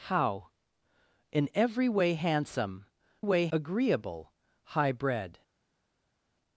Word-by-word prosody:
"How?" -, -, 0 dB, 0.8 s
"In 145 Hz, -1 st, +2 dB
every 245 Hz, +4 st, +3 dB
way 185 Hz, -7 st, +3 dB
handsome, 135 Hz, -, -2 dB, 0.3 s
way, 180 Hz, -5 st, +2 dB
agreeable, 160 Hz, -, -1 dB, 0.3 s
high 145 Hz, -3 st, +1 dB
bred." 120 Hz, -9 st, -3 dB
150 Hz, 80 wpm, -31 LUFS, 125-195 Hz, 0.8 s, every